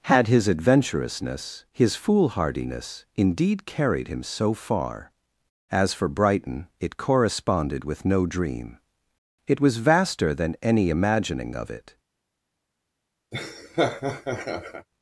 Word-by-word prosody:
Had 125 -3 +6
his 120 -3 +5
adventurousness, 80 - +1
his - - +3
foolhardiness, 80 - -1
indeed 170 - +1
carried 130 - -1
him 60 -1 -8
so 110 0 -1
far? 65 - -5 0.6
As - - +2
for - - -2
Brighton, 85 -3 0
it 85 -1 -6
corresponded 85 - +1
with 75 +1 -8
no 95 -1 +3
dream. 80 -9 -5 0.7
It 140 0 +1
was 140 -5 +4
vaster 155 - +3
than 80 +1 -3
any 115 -6 +3
imagining 85 - 0
of - - -8
it. - - -14
90 Hz, 105 wpm, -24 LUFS, -, 0.7 s, Had